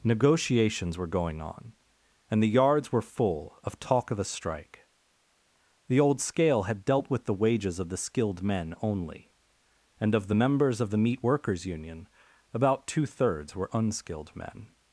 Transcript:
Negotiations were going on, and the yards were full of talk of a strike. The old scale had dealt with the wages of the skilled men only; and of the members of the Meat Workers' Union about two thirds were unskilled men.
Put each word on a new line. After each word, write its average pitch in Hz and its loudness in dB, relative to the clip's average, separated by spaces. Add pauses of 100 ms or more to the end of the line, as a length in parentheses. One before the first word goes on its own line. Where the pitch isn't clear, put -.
Negotiations 113 2
were 90 -6
going 82 -4
on, 82 -12 (560)
and 110 2
the 110 4
yards 117 2
were 120 2
full 87 -4
of - -8
talk - 0
of 104 -2
a 98 -2
strike. - -10 (1000)
The 127 4
old 143 4
scale 143 2
had 98 -4
dealt - 2
with 127 -2
the 113 0
wages 98 2
of 87 -4
the 92 -6
skilled 101 -2
men 92 -2
only; 98 -4 (640)
and 107 2
of 101 0
the 107 2
members 131 2
of 104 0
the 107 0
Meat 117 2
Workers' 113 0
Union 82 -10 (440)
about 135 0
two 151 -2
thirds 80 -2
were 113 -6
unskilled 107 -4
men. 95 -14 (240)